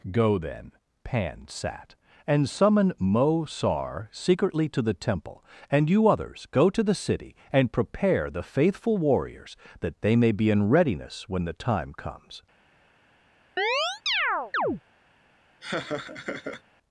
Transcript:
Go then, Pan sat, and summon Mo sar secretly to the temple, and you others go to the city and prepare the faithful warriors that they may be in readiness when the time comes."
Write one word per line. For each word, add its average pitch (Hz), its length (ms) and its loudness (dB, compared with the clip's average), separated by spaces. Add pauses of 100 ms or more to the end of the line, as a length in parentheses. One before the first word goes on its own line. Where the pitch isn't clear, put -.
Go 104 300 2
then, 73 320 -10 (320)
Pan 92 440 -4
sat, - 480 -10 (300)
and 147 240 2
summon 202 480 4
Mo 139 480 2
sar 78 680 -4
secretly 180 580 0
to - 120 -2
the 110 140 0
temple, - 500 -6 (240)
and 151 200 4
you 214 180 6
others 80 420 0
go 147 200 6
to 214 120 0
the 202 140 2
city - 400 -4 (160)
and 135 200 2
prepare 110 600 0
the 85 120 -6
faithful 196 540 0
warriors 113 580 -2 (260)
that - 200 -6
they 107 140 4
may 117 160 6
be 107 180 2
in 104 200 4
readiness 120 600 0
when 92 160 -2
the 82 80 -6
time 78 400 -4
comes." - 480 -14 (4000)